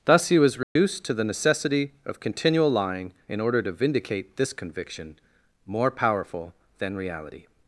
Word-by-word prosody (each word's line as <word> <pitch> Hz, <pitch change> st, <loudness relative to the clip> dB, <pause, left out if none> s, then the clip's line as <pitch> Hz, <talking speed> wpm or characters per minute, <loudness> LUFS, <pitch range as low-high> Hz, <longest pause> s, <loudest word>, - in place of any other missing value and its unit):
Thus 170 Hz, +4 st, +7 dB
he 170 Hz, -1 st, +7 dB
was 140 Hz, -4 st, +5 dB
reduced 185 Hz, +9 st, +1 dB
to 135 Hz, -, -1 dB
the 110 Hz, -2 st, -1 dB
necessity 145 Hz, +5 st, +1 dB
of -, -, -8 dB
continual 160 Hz, -2 st, +2 dB
lying 95 Hz, -4 st, -2 dB
in 105 Hz, 0 st, -5 dB
order 120 Hz, +1 st, +2 dB
to 100 Hz, -, -5 dB
vindicate 105 Hz, -, -2 dB
this 135 Hz, 0 st, 0 dB
conviction, 80 Hz, -3 st, -11 dB, 0.5 s
more 115 Hz, +7 st, +1 dB
powerful 95 Hz, -7 st, -2 dB, 0.3 s
than 100 Hz, 0 st, -4 dB
reality. 85 Hz, -5 st, -9 dB
115 Hz, 155 wpm, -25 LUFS, 95-145 Hz, 0.5 s, Thus